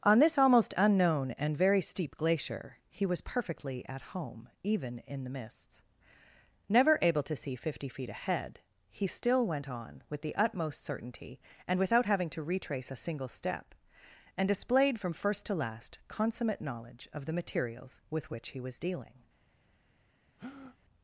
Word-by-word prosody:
On 210 Hz, 0 st, +8 dB
this 310 Hz, +3 st, +7 dB
almost 250 Hz, -4 st, +8 dB
unknown 180 Hz, -9 st, +5 dB
and 150 Hz, +1 st, -1 dB
very 195 Hz, +4 st, +5 dB
steep 180 Hz, -3 st, -2 dB
glacier 160 Hz, -2 st, -1 dB
he 200 Hz, -, -2 dB
was 180 Hz, -2 st, 0 dB
perfectly 150 Hz, -, -5 dB
at 135 Hz, 0 st, -10 dB
home, 120 Hz, -9 st, -8 dB
even 180 Hz, -, -1 dB
in 135 Hz, -1 st, -7 dB
the -, -, -7 dB
mists. 125 Hz, -4 st, -9 dB, 0.8 s
Never 265 Hz, +9 st, +7 dB
able 165 Hz, -4 st, +4 dB
to 155 Hz, +2 st, -3 dB
see 135 Hz, -2 st, -4 dB
fifty 140 Hz, +3 st, -5 dB
feet 130 Hz, -1 st, -7 dB
ahead, -, -, -4 dB, 0.3 s
he 200 Hz, -, -3 dB
still 245 Hz, +6 st, +3 dB
went 145 Hz, -7 st, -3 dB
on 120 Hz, -3 st, -9 dB
with 150 Hz, 0 st, -6 dB
the 155 Hz, -, -3 dB
utmost 185 Hz, -8 st, 0 dB
certainty 125 Hz, -4 st, -7 dB, 0.3 s
and 180 Hz, 0 st, +1 dB
without 230 Hz, +5 st, +4 dB
having 185 Hz, -6 st, +2 dB
to 160 Hz, -, -5 dB
retrace 150 Hz, -6 st, -3 dB
a 135 Hz, -, -6 dB
single 145 Hz, -1 st, -2 dB
step, -, -, -5 dB, 0.6 s
and 190 Hz, -, +1 dB
displayed 250 Hz, +5 st, +4 dB
from 180 Hz, -4 st, -3 dB
first 205 Hz, +4 st, -1 dB
to 205 Hz, -, 0 dB
last 115 Hz, -7 st, -5 dB
consummate 225 Hz, 0 st, 0 dB
knowledge 120 Hz, -2 st, -9 dB
of 145 Hz, -2 st, -8 dB
the 160 Hz, -, -3 dB
materials 125 Hz, -6 st, -3 dB
with 155 Hz, -1 st, -4 dB
which 115 Hz, 0 st, -7 dB
he 135 Hz, -, -9 dB
was 125 Hz, 0 st, -6 dB
dealing. 130 Hz, -9 st, -6 dB
160 Hz, 160 wpm, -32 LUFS, 130-205 Hz, 0.8 s, On